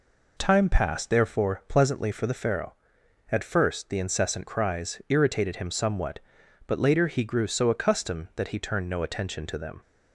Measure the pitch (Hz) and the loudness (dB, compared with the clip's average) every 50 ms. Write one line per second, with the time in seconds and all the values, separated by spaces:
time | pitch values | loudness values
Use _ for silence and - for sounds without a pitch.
0 | _ _ _ _ _ _ _ _ - - 190 196 202 180 - - 110 85 78 - | _ _ _ _ _ _ _ _ 2 4 4 6 6 6 6 4 4 4 -2 -6
1 | - _ 113 117 113 - - 117 104 95 95 - _ _ - 143 139 131 135 - | -2 _ 2 2 2 2 2 0 0 0 -2 -4 _ _ 4 4 4 4 2 -2
2 | - 107 101 - - 113 123 - - 120 101 82 78 - _ _ _ _ _ _ | -4 -4 -2 -2 -4 -4 -4 -4 -2 -2 -2 -2 -4 -8 _ _ _ _ _ _
3 | _ _ _ _ _ - - 110 - - - 175 143 85 - - - _ 101 95 | _ _ _ _ _ -4 -4 -4 -2 0 2 2 2 2 0 -4 -8 _ -4 -4
4 | 92 90 - - 98 - - 92 90 - - 113 110 98 87 85 87 - - - | -2 -2 0 0 0 0 -2 -8 -10 -6 -4 -2 -2 -2 -2 -4 -6 -10 -12 -14
5 | - _ - 151 151 131 - - 101 95 87 - 98 87 - - 117 107 107 95 | -2 _ 2 4 4 2 2 0 -2 -2 -2 -6 -6 -6 -4 -2 -2 -2 -2 -2
6 | 82 71 - - _ _ _ _ _ _ _ _ - - - - 123 139 151 165 | -4 -6 -6 -12 _ _ _ _ _ _ _ _ -6 -4 -2 2 2 4 4 4
7 | 175 160 - 131 117 113 - 120 113 98 - - 123 117 113 - - 214 214 - | 2 0 0 -2 -2 0 0 0 0 0 0 2 2 2 2 2 2 0 0 0
8 | - - 87 82 80 - _ - 104 - - 101 - - 107 101 90 90 92 87 | -2 -6 -6 -6 -8 -10 _ -8 -6 -4 -4 -8 -6 -4 -4 -4 -2 -2 -2 -2
9 | 82 - - - 98 92 - - 78 - - 78 80 78 - - _ _ _ _ | -2 -4 -4 -6 -6 -6 -6 -8 -8 -6 -6 -8 -8 -10 -12 -14 _ _ _ _
10 | _ _ | _ _